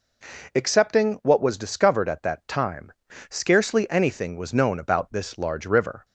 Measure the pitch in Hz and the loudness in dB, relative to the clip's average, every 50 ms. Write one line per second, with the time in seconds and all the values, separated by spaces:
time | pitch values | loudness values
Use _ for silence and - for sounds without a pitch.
0 | _ _ _ _ - - - - - - _ 131 127 - - 208 214 214 - 220 | _ _ _ _ -20 -20 -20 -20 -20 -6 _ -4 -4 2 2 2 2 4 2 2
1 | 214 214 214 - - 135 147 - 123 131 107 98 110 - - - - 202 139 113 | 2 2 -2 -2 2 4 4 4 4 0 -2 -2 -10 -10 -2 2 2 4 4 2
2 | 95 85 80 - - 90 80 _ _ - - 143 131 98 82 71 - - _ _ | -2 -2 -4 -4 -4 -6 -6 _ _ -8 -4 -4 -4 -4 -6 -10 -16 -20 _ _
3 | _ _ - - - _ - - - - 175 208 214 - - 220 208 - 160 185 | _ _ -20 -20 -20 _ -12 -6 0 4 4 4 4 2 0 -2 0 0 0 0
4 | 190 135 - - 95 87 87 85 90 82 113 127 135 120 95 82 78 - 90 82 | 0 0 -2 -4 -8 -8 -6 -10 -8 -2 0 0 2 2 0 -4 -2 0 0 0
5 | - _ - 101 95 - - - 87 82 80 80 - 92 104 117 95 - - - | 0 _ -6 -6 -6 -6 -8 -6 -6 -4 -4 -6 -2 2 2 2 2 0 -12 -14
6 | _ _ | _ _